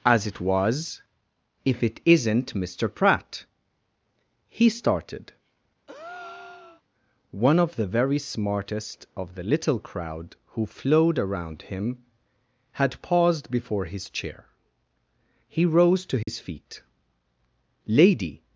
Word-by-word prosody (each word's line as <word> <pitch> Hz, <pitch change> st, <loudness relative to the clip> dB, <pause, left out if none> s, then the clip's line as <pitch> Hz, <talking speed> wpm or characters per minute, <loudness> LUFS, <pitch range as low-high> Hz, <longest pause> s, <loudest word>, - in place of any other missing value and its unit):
As 120 Hz, -3 st, +5 dB
it 105 Hz, -4 st, -7 dB
was 95 Hz, -, -1 dB, 0.6 s
"If 125 Hz, -2 st, 0 dB
it 115 Hz, -1 st, -2 dB
isn't 125 Hz, -8 st, +4 dB
Mister 90 Hz, -2 st, -3 dB
Pratt!" -, -, +1 dB, 1.0 s
He 235 Hz, +2 st, +4 dB
started. 230 Hz, +1 st, -2 dB, 2.0 s
One 130 Hz, -, +4 dB
of 170 Hz, -1 st, +1 dB
the 110 Hz, -3 st, -1 dB
very 130 Hz, +8 st, +1 dB
smartest 105 Hz, -5 st, -5 dB
of 90 Hz, -2 st, -8 dB
the 90 Hz, -1 st, -10 dB
little 150 Hz, -, 0 dB
crowd 85 Hz, -4 st, -10 dB, 0.2 s
who 110 Hz, -2 st, -2 dB
flowed 155 Hz, +8 st, +2 dB
around 85 Hz, -5 st, -4 dB
him 105 Hz, +6 st, -5 dB, 0.8 s
had 135 Hz, -2 st, -1 dB
paused 175 Hz, -3 st, +2 dB
before 120 Hz, -5 st, -3 dB
his 95 Hz, +3 st, -9 dB
chair. -, -, -7 dB, 1.0 s
He 170 Hz, -, 0 dB
rose 175 Hz, +2 st, +4 dB
to 130 Hz, -, -2 dB
his 110 Hz, -, -6 dB
feet. 80 Hz, -5 st, -13 dB, 1.0 s
"Lady 110 Hz, -, +4 dB
115 Hz, 110 wpm, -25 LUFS, 100-155 Hz, 2.0 s, As